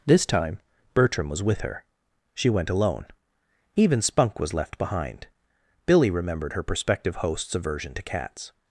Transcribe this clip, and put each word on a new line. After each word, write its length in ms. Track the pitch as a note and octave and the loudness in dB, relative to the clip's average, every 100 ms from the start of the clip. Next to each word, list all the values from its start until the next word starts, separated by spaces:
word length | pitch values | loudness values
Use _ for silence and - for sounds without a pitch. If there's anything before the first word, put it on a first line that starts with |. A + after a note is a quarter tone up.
This 200 | - F3 | 6 4
time 340 | - F2+ D#2+ F#2 _ _ _ | 6 0 0 -8 _ _ _
Bertram 360 | - B2+ - D2+ | 4 4 2 -4
was 140 | D2+ | -2
with 180 | G2+ A2 | -2 -2
her. 220 | - - _ _ _ _ _ | -4 -10 _ _ _ _ _
She 160 | - B2+ | -2 0
went 200 | G#2 E2 | 2 0
alone. 360 | F#2 G#2 A#1+ - - _ _ _ _ _ | 0 0 -2 -12 -20 _ _ _ _ _
Even 260 | - G#3+ B2+ | 2 4 4
Spunk 380 | - - A#2+ - | 2 2 2 0
was 140 | D2+ | -4
left 240 | D#2+ D2+ - | -4 -6 -6
behind 500 | F2+ F#2 C#2 G#1 - _ _ _ _ _ | -6 -4 -6 -10 -20 _ _ _ _ _
Billy 240 | - F3 A#2+ | 4 4 4
remembered 440 | F2 F2 D#2+ D2+ | 0 -2 -4 -6
her 100 | - | -6
prospective 540 | - F#2+ - G2+ F#2 - | -4 -4 -2 -2 -2 -4
host's 380 | F2 D#2+ - | -4 -4 -6
aversion 380 | F#2 D#2 D2+ C#2 | -6 -4 -6 -8
to 60 | C2 | -12
cats. 520 | - F2 A#1 - - _ _ | -8 -8 -8 -12 -18 _ _